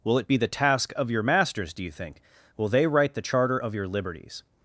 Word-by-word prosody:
Will 115 +3 +2
it 130 - -3
be 135 - +3
the 115 -2 0
task 135 -4 +1
of 125 -4 -3
your 110 -2 -1
masters, 115 - +1
do 95 - -10
you 90 - -8
think, 75 - -13 0.4
will 105 -1 -2
they 130 +6 +4
write 145 -2 +2
the - - -5
charter 130 0 +1
of 115 -4 -5
your 100 -3 -5
liberties? 95 -4 -8
120 Hz, 245 wpm, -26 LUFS, 105-135 Hz, 0.4 s, they